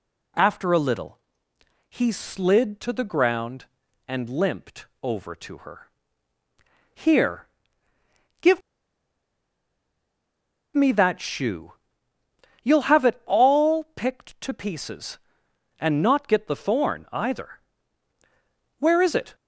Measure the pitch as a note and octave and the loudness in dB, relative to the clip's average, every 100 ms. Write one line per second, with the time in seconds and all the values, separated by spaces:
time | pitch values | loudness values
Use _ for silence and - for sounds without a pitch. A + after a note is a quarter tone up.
0 | _ _ _ - F3 - F#3 E3+ C#3 G2+ | _ _ _ 0 0 0 0 2 2 -2
1 | D#2 _ _ _ _ _ _ _ _ - | -6 _ _ _ _ _ _ _ _ -4
2 | A#3+ G3+ - - F3+ G3+ A#3 G#3 - A#3 | -4 -4 -10 -4 2 2 2 -6 -8 -6
3 | G#3 D#3+ A#2+ A#2 A#2 B2+ - _ _ _ | -4 0 0 0 -6 -10 -18 _ _ _
4 | - C3 A#2 C3+ F#3+ G2 - - - _ | -8 -6 -6 -2 -2 -4 -12 -20 -20 _
5 | B2+ G#2+ F2 E2 - D#2 - E2 - _ | -6 -6 -8 -14 -16 -16 -18 -20 -20 _
6 | _ _ _ _ _ _ _ _ _ - | _ _ _ _ _ _ _ _ _ -4
7 | D#4+ D4+ A2 F2 - _ _ _ _ _ | 2 4 2 -4 -20 _ _ _ _ _
8 | _ _ _ _ E4 F#4+ _ _ _ _ | _ _ _ _ 2 2 _ _ _ _
9 | _ _ _ _ _ _ _ _ _ _ | _ _ _ _ _ _ _ _ _ _
10 | _ _ _ _ _ _ _ C#4+ C#4 G#3 | _ _ _ _ _ _ _ 0 2 4
11 | F#3 - - - B2+ F2 D#2+ _ _ _ | 2 0 -10 -4 -4 -4 -12 _ _ _
12 | _ _ _ _ _ _ A#3 D4+ B3 D4+ | _ _ _ _ _ _ 2 2 4 4
13 | A#3+ - - G#3 C4 C#4+ D4+ D#4+ D4+ - | 4 -2 -2 4 4 4 2 0 -4 -6
14 | B3 - - - - G#3+ G#3 D#3+ - D#2 | -6 -6 -20 -12 -10 -8 -8 -8 -10 -12
15 | - - _ _ _ _ _ _ D#3 D3 | -14 -18 _ _ _ _ _ _ 0 2
16 | G3 C#4 - G#3+ - C#3+ - B3+ F3 D#2+ | 2 0 0 -2 -2 -6 -2 0 0 -4
17 | E2 C3 A3+ B3 D#2+ - _ _ _ _ | -8 -6 -6 -6 -12 -18 _ _ _ _
18 | _ _ _ _ _ _ _ _ D#4 E4+ | _ _ _ _ _ _ _ _ 2 2
19 | F4+ - - - | 2 0 -6 -20